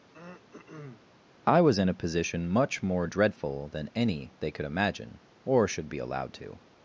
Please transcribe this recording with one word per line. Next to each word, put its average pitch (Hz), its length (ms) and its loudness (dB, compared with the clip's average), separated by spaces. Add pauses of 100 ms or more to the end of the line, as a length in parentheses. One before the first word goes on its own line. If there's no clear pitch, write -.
(1500)
I 151 140 6
was 143 160 6
in 95 120 4
a 87 60 2
position 85 540 -2
much 123 320 2
more 90 260 0
dreadful 78 640 0
than 76 280 -6
any 95 420 -2
they 78 140 -4
could - 140 -8
imagine 76 520 -2 (260)
or 127 220 4
should 80 220 -8
be 76 100 -8
allowed 65 380 -6
to. 50 260 -16 (240)